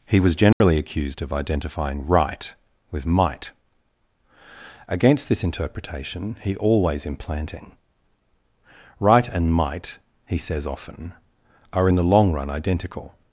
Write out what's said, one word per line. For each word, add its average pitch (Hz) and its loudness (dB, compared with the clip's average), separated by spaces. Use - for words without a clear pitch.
He 101 2
was 90 4
generally 101 4
accused 71 -6
of 67 -8
identifying 71 -4
"right" 80 0
with 71 -8
"might." 85 0
Against 123 2
this - 0
interpretation 87 -8
he 98 -4
always 95 2
implanting. - -8
Right 113 4
and 82 0
Might, 80 -4
he 87 -4
says 76 -6
often, 76 -12
are 92 2
in 92 4
the 90 2
long 98 6
run 71 -4
identical. 85 -6